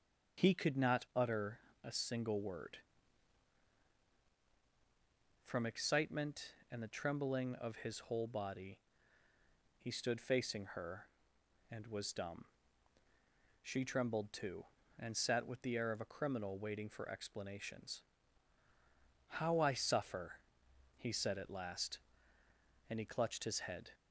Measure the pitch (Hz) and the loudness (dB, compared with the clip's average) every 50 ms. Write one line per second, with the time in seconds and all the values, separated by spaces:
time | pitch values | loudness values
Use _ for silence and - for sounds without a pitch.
0 | _ _ _ _ _ _ _ - - 190 185 - - 165 131 135 135 123 123 123 | _ _ _ _ _ _ _ 8 8 8 8 8 2 2 4 4 6 6 6 4
1 | - _ _ 123 123 117 113 107 104 104 117 - - - - _ - 120 - - | 2 _ _ 2 4 4 4 2 0 -2 -4 -10 -18 -20 -20 _ -12 -6 -4 -4
2 | - - 120 117 113 113 107 101 101 101 90 80 55 - - - - _ _ - | -2 0 0 0 2 2 2 2 0 -2 -4 -4 -6 -10 -12 -16 -18 _ _ -20
3 | _ _ _ _ _ _ _ _ _ _ _ _ _ _ _ _ _ _ _ _ | _ _ _ _ _ _ _ _ _ _ _ _ _ _ _ _ _ _ _ _
4 | _ _ _ _ _ _ _ _ _ _ _ _ _ _ _ _ _ _ _ _ | _ _ _ _ _ _ _ _ _ _ _ _ _ _ _ _ _ _ _ _
5 | _ _ _ _ _ _ _ _ _ - - 127 113 113 - - - - 151 147 | _ _ _ _ _ _ _ _ _ -2 0 0 0 0 -2 -2 0 4 4 4
6 | 156 - - 156 147 147 143 - - - - - - _ - 120 113 110 - - | 4 2 0 -2 -2 -2 -4 -8 -12 -14 -16 -20 -14 _ -6 -6 -6 -6 -6 -2
7 | - 147 143 143 143 135 131 131 127 127 123 120 120 117 110 - - 120 110 - | 0 0 2 2 2 2 2 2 0 -2 -2 -4 -6 -6 -6 -4 -6 -6 -6 -6
8 | - - 120 113 113 120 120 107 101 98 98 92 95 95 95 - _ _ _ _ | -6 -2 -2 -2 -2 -2 -2 -2 -2 -2 -4 -6 -10 -12 -12 -16 _ _ _ _
9 | _ _ _ - _ _ _ _ _ _ _ _ _ _ _ _ - 127 117 - | _ _ _ -20 _ _ _ _ _ _ _ _ _ _ _ _ -6 -4 -4 -2
10 | - 127 120 117 - - 131 127 123 - - 107 98 92 - - 87 85 92 104 | 0 0 0 0 2 4 4 4 4 0 -4 -6 -6 -6 -6 -6 -6 -6 -6 -8
11 | - - _ _ _ _ _ _ _ _ _ _ _ _ 117 110 104 117 110 104 | -12 -18 _ _ _ _ _ _ _ _ _ _ _ _ -10 -10 -8 -4 -4 -2
12 | 101 - - - 92 85 85 - - - _ _ _ _ _ _ _ _ _ - | -2 -2 -2 -2 -4 -4 -6 -10 -14 -16 _ _ _ _ _ _ _ _ _ -20
13 | _ _ _ _ _ _ _ _ _ _ _ _ _ - - 135 131 127 - 131 | _ _ _ _ _ _ _ _ _ _ _ _ _ -2 0 0 0 2 2 2
14 | 123 120 110 110 104 107 - - - 98 87 - - - - _ _ _ - - | 2 4 2 0 0 -2 -6 -6 -4 -4 -4 -6 -10 -12 -18 _ _ _ -12 -8
15 | - 113 110 - - - 117 117 120 120 123 - - 127 117 117 117 113 110 107 | -6 -4 -2 0 2 4 4 4 2 0 -8 -4 -2 0 0 2 2 0 0 -2
16 | 110 _ - - 151 143 131 113 104 98 98 98 107 107 104 104 107 104 - - | -6 _ -4 -2 0 0 0 0 -2 -2 -4 -4 -2 -2 -2 -2 -4 -6 -6 -8
17 | - - 104 - - - - 107 98 98 101 101 - - - - - - - - | -6 -6 -6 -8 -10 -8 -8 -8 -6 -6 -8 -6 -8 -8 -10 -10 -10 -10 -10 -10
18 | - _ _ _ _ _ _ - _ _ _ _ _ - _ _ - - - - | -10 _ _ _ _ _ _ -20 _ _ _ _ _ -20 _ _ -20 -20 -20 -20
19 | - - _ _ _ - - - 160 165 170 165 156 143 127 - - - 131 110 | -20 -20 _ _ _ -10 -4 0 2 4 6 8 6 6 6 4 4 4 4 4
20 | - - - 92 87 82 - - - _ _ _ - - - - - - - - | 4 2 -4 -4 -4 -6 -10 -16 -20 _ _ _ -20 -20 -20 -20 -20 -20 -20 -4
21 | - 123 107 - - 110 98 95 95 - 98 95 90 87 92 - - - - - | -4 -2 0 2 2 0 0 0 -4 -6 -6 -6 -6 -6 -4 -4 -4 -6 -6 -12
22 | _ - - _ - - - - - - - _ _ - _ - _ - 117 110 | _ -20 -20 _ -20 -20 -20 -20 -20 -20 -20 _ _ -20 _ -20 _ -6 -4 -4
23 | 107 - - - 117 110 - - - 113 101 - - - 90 87 - - - _ | -4 -2 0 0 0 2 0 -4 -2 -2 -2 -2 -4 -4 -6 -8 -8 -14 -20 _
24 | _ _ | _ _